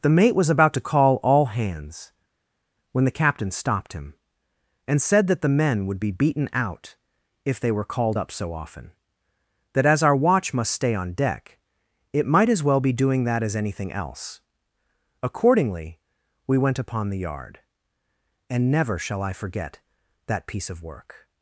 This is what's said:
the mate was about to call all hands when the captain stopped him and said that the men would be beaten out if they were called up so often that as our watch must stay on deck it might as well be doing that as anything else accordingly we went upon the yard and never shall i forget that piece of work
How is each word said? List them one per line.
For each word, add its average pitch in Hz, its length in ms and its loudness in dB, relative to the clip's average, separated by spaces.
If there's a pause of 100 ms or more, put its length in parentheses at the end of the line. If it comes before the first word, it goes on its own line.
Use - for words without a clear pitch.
the 147 80 4
mate 185 240 6
was 170 160 2
about 156 240 4
to 120 80 -2
call 139 360 4
all 139 300 4
hands 90 640 -6 (800)
when 127 120 2
the 127 140 0
captain 139 320 0
stopped - 440 -4
him 73 180 -12 (720)
and 143 140 0
said 202 280 2
that 185 120 0
the 147 80 0
men 139 380 2
would 98 120 -4
be 104 120 -2
beaten 143 420 -2
out - 440 -6 (500)
if 135 120 -2
they 120 120 -2
were 104 160 -2
called 110 320 -2
up - 160 -4
so 87 200 -8
often 78 380 -12 (840)
that 135 120 2
as 151 160 4
our 147 140 4
watch 175 360 0
must 120 200 -2
stay 120 200 -2
on 92 200 -4
deck 92 480 -4 (520)
it 143 140 0
might 175 220 4
as 190 160 0
well 139 160 2
be 131 120 0
doing 131 300 0
that 117 220 0
as 104 100 -4
anything 104 380 -4
else - 480 -10 (800)
accordingly 113 760 0 (460)
we 135 100 2
went 135 220 2
upon 110 320 -4
the 98 80 -4
yard 73 420 -10 (880)
and 123 240 0
never 139 260 0
shall 98 240 -6
i 95 120 -6
forget 92 460 -8 (480)
that 107 180 -6
piece - 240 -10
of 85 120 -12
work - 460 -18 (140)